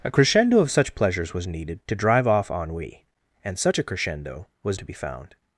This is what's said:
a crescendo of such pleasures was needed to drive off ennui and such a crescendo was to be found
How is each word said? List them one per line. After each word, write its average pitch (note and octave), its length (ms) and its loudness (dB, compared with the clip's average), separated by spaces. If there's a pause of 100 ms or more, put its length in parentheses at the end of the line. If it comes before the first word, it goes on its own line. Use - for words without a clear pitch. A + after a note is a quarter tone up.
a - 60 -4
crescendo A3+ 500 6
of D#3 120 2
such - 240 0
pleasures F2+ 380 -2
was F2+ 120 -6
needed E2 420 -10
to A2+ 80 -4
drive A2+ 320 2
off G#2 220 2
ennui E2 540 -8 (400)
and F#2+ 160 -6
such F3+ 180 0
a D3+ 60 -2
crescendo D2+ 640 -8 (160)
was G2 160 -2
to - 80 -12
be - 100 -14
found C2 420 -12 (220)